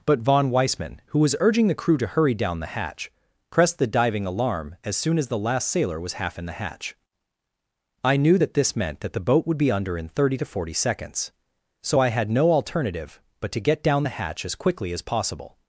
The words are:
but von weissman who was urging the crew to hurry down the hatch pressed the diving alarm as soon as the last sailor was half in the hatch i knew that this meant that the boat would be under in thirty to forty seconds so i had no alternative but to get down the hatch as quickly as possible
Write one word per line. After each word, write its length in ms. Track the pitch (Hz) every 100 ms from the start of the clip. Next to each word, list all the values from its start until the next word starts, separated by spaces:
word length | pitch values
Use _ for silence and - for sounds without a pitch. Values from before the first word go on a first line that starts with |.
but 140 | - 139
von 300 | 117 139 139
weissman 500 | 123 131 - 73 62 _
who 120 | 147
was 160 | 151 135
urging 280 | 202 226 214
the 80 |
crew 220 | 147 - 147
to 100 | 107
hurry 260 | - 151
down 260 | 107 98 85
the 140 | 78
hatch 380 | 120 85 - - _ _ _ _
pressed 280 | - 175 -
the 100 | 123
diving 380 | 123 120 104
alarm 500 | 98 95 123 87 76 85
as 140 | 107 101
soon 200 | 156 165
as 100 | 131
the 100 | 113
last 320 | 107 127 -
sailor 300 | 185 113 80
was 140 | 87
half 260 | - 90 -
in 60 |
the 80 | 87
hatch 420 | 82 95 - - - _ _ _ _ _ _ _ _ _ _
i 140 | 127 139
knew 220 | 147 185
that 160 | 160
this 240 | - 131 113
meant 240 | 85 73
that 120 | 92
the 80 | 107
boat 240 | 90 147
would 120 | 160 151
be 160 | 143
under 240 | 101 95 85
in 100 | 82
thirty 300 | - 139 131
to 80 |
forty 280 | 143 101 82
seconds 600 | 78 123 107 85 - - _ _ _ _ _
so 160 | - 135
i 120 | 127
had 200 | 113 107
no 220 | 117 165
alternative 720 | 156 - 175 123 82 76 - _ _
but 100 | 107
to 80 | 120
get 240 | 101 156
down 200 | 156 143
the 160 | 143 -
hatch 280 | 87 -
as 100 | 90
quickly 360 | - 185 175 92
as 100 | 87
possible 560 | - 113 - - - _